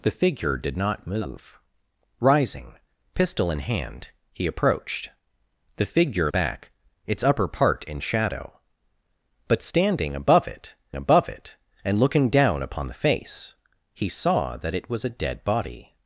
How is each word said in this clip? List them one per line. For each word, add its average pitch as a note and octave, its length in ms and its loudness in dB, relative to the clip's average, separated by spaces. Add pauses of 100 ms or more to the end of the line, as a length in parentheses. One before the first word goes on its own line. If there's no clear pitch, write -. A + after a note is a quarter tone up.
The G#2+ 100 0
figure A#2 460 0
did C#2 200 -4
not G2+ 280 -4
move. F2+ 540 -8 (600)
Rising, C3 540 2 (400)
pistol A2 380 0
in D2+ 80 -2
hand, C#2+ 520 -6 (220)
he F2 140 -2
approached. - 640 -2 (680)
The G#2 80 0
figure G2 460 0
back, D#2 440 -4 (360)
its G#2+ 160 -2
upper B2 240 2
part - 380 0
in D2 160 -8
shadow, - 600 -4 (880)
but - 160 4
standing D#3+ 520 2
above C#3 320 4
it - 280 -14 (200)
above C#3+ 320 4
it - 280 -16 (280)
and G2+ 160 0
looking C3+ 300 4
down G#2+ 320 2
upon C2+ 260 -6
the - 60 -8
face, - 640 -2 (380)
he G2+ 140 -4
saw E2+ 480 0
that D#2+ 180 -6
it - 160 -6
was A#2 140 -2
a B2 60 -2
dead C#2 340 -6
body. G2+ 520 -4 (100)